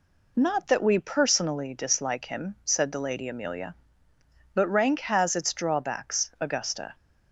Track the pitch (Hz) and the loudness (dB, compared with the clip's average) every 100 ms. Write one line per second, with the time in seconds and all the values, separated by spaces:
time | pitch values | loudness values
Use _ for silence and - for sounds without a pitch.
0 | _ _ _ - 311 403 - - 214 202 | _ _ _ 2 2 2 2 4 6 2
1 | - - 277 - 165 147 135 127 135 - | 2 2 4 4 0 -2 -6 -6 -2 0
2 | 135 123 - 117 180 202 - - 143 143 | 0 -4 -4 -6 -8 -8 -2 0 0 0
3 | 139 127 127 120 92 87 92 - _ _ | -4 -4 -6 -6 -6 -6 -8 -12 _ _
4 | _ _ _ _ _ - 185 208 247 294 | _ _ _ _ _ 0 2 4 2 2
5 | - 202 180 175 160 - 170 151 135 117 | 2 2 2 0 -2 -2 0 0 -2 -8
6 | - - - _ 156 135 - - 62 - | -6 -6 -6 _ -4 -4 -4 -8 -10 -14
7 | _ _ _ | _ _ _